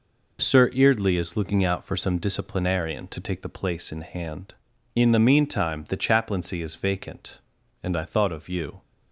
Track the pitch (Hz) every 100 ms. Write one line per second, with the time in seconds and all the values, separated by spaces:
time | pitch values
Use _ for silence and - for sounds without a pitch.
0 | _ _ _ - - 131 123 127 139 117
1 | 98 87 85 - 95 101 92 90 - 95
2 | 95 90 101 - - 95 90 92 82 69
3 | 90 - 95 92 - - 95 87 - 80
4 | 78 87 82 80 98 - _ _ _ 120
5 | 120 113 117 147 147 110 82 78 76 92
6 | - 113 - 95 - 87 80 - 98 98
7 | - 82 - - _ _ _ _ 92 85
8 | 80 110 101 80 82 90 76 87 _ _
9 | _